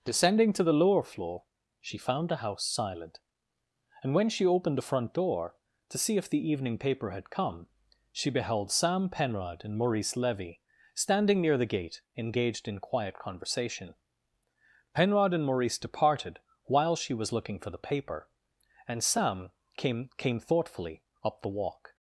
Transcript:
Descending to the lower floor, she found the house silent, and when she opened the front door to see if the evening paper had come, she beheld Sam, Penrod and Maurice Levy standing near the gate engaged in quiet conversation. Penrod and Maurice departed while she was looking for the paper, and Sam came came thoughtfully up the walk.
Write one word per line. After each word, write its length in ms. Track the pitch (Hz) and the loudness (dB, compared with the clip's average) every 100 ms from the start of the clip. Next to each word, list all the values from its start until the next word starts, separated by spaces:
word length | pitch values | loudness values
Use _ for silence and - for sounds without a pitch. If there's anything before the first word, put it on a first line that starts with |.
Descending 480 | - 117 175 214 226 | -2 2 4 6 4
to 100 | 202 | 6
the 100 | 165 | 4
lower 300 | 151 185 190 | 6 6 4
floor, 400 | 123 - 85 87 _ _ _ _ | 0 -6 -6 -6 _ _ _ _
she 180 | - 104 | -12 -6
found 320 | - 135 170 | -2 -2 -2
the 80 | 156 | -2
house 280 | 113 98 | -4 -4
silent, 540 | - - 104 85 82 - _ _ _ _ _ _ _ - | -4 -2 -4 -4 -12 -16 _ _ _ _ _ _ _ -8
and 140 | 135 | 0
when 140 | 151 220 | 2 2
she 160 | - | 2
opened 340 | 185 180 175 135 | 2 4 2 -2
the 80 | - | 0
front 260 | 131 117 | -2 0
door 420 | - 185 95 85 _ _ _ _ | -2 0 -2 -4 _ _ _ _
to 80 | - | -4
see 180 | - 208 | 0 0
if 100 | - | 0
the 120 | 147 | 0
evening 400 | 160 147 127 110 | 0 0 0 -2
paper 320 | 135 131 107 | -2 -2 -4
had 180 | 95 - | -6 -8
come, 380 | - 175 85 85 _ _ _ _ | -4 -4 -4 -16 _ _ _ _
she 200 | - 147 | -4 -2
beheld 400 | 127 - 110 101 | -2 0 -2 0
Sam, 380 | - 170 185 185 | 0 2 2 -2
Penrod 540 | - 135 104 90 85 | 0 -2 -2 -6 -8
and 140 | 113 107 | -6 0
Maurice 400 | 120 110 98 123 | 2 2 0 0
Levy 420 | 123 101 87 - _ _ _ | -2 -2 -8 -12 _ _ _
standing 440 | - - 196 208 196 | -6 0 2 4 4
near 180 | 165 139 | 4 4
the 100 | 117 | 2
gate 340 | 104 82 - _ - | 0 -4 -12 _ -8
engaged 500 | 117 120 120 113 - | -2 0 0 -2 -6
in 120 | 101 | -8
quiet 400 | - 127 98 - | -4 -4 -4 -8
conversation. 760 | - 90 90 - 120 - 90 - _ _ _ _ _ _ _ _ _ | -10 -10 -6 -4 -4 -8 -12 -16 _ _ _ _ _ _ _ _ _
Penrod 400 | - 185 208 196 | 2 4 4 4
and 100 | 175 | 2
Maurice 320 | 143 131 120 - | 2 2 2 -2
departed 640 | 117 - 151 147 90 - _ _ | -8 2 2 4 -4 -12 _ _
while 320 | - 135 165 | 0 2 2
she 180 | 165 - | 0 -2
was 180 | 117 107 | -4 -2
looking 280 | 117 - 95 | -2 -4 -8
for 100 | - | -8
the 80 | 82 | -10
paper, 500 | - 143 - 78 - _ _ _ _ _ - | -4 -6 -4 -10 -10 _ _ _ _ _ -8
and 160 | 117 | -2
Sam 480 | - 226 165 95 92 _ _ - | 0 2 0 -2 -10 _ _ -4
came 320 | 139 117 131 - | -2 -2 -6 -4
came 220 | 135 117 | -2 -2
thoughtfully 640 | - 165 160 - 85 80 _ _ | 0 0 0 -8 -8 -10 _ _
up 200 | 110 - | -6 -4
the 60 | 98 | -6
walk. 440 | 101 92 - - _ _ | -4 -6 -6 -20 _ _